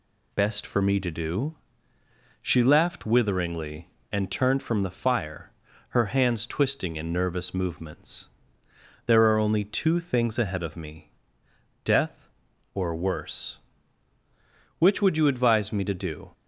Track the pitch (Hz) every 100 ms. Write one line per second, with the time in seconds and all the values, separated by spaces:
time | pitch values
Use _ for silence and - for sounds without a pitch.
0 | _ _ _ - 104 - - 101 98 98
1 | 95 82 80 90 147 165 _ _ _ _
2 | _ _ _ _ - 127 123 147 175 -
3 | 110 120 104 92 85 85 78 78 - _
4 | _ 101 95 - 131 135 - 110 95 -
5 | 127 120 78 78 - _ _ - _ 123
6 | 104 131 127 117 - - 139 - 87 78
7 | 82 87 90 87 - 92 92 80 78 76
8 | - - - _ _ _ _ _ - _
9 | - 113 110 110 107 107 104 - 160 170
10 | 170 123 117 107 98 92 82 85 78 80
11 | _ _ _ _ _ _ _ _ - 107
12 | 156 _ _ _ _ _ _ 98 90 82
13 | 92 82 76 - - - _ _ _ _
14 | _ _ _ _ _ _ _ _ 180 196
15 | 196 156 147 127 120 110 101 104 98 92
16 | 90 73 82 _